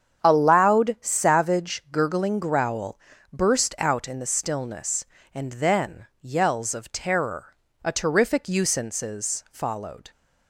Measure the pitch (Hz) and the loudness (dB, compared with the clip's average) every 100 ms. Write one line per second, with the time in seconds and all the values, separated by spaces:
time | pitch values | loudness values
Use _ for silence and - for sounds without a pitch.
0 | _ _ 165 156 151 170 196 214 226 226 | _ _ 4 6 6 6 6 4 2 -4
1 | - - 175 156 170 180 175 - _ 143 | -6 0 4 4 4 -2 -2 -12 _ -2
2 | 156 180 196 208 170 147 123 113 98 - | 0 0 -2 -2 0 0 0 -4 -8 -10
3 | _ - _ 143 185 254 - - 160 123 | _ -20 _ -2 2 2 0 -2 0 0
4 | - 131 123 - - 147 123 98 - - | -4 -8 -4 -4 -4 -4 -6 -8 -6 -6
5 | - _ _ 135 135 120 156 196 120 87 | -8 _ _ -10 -10 -2 2 2 -2 -10
6 | - _ 127 147 185 120 113 117 - - | -20 _ -6 0 0 0 -6 -8 -10 -10
7 | 180 185 131 85 - _ _ _ 165 - | -2 0 0 -6 -12 _ _ _ -6 -2
8 | 165 165 240 294 - 185 185 - 113 - | 0 2 2 0 -2 -2 0 -2 -4 -8
9 | 113 104 - - _ - 127 107 98 58 | -8 -8 -8 -8 _ -6 -6 -6 -10 -14
10 | - _ _ _ | -20 _ _ _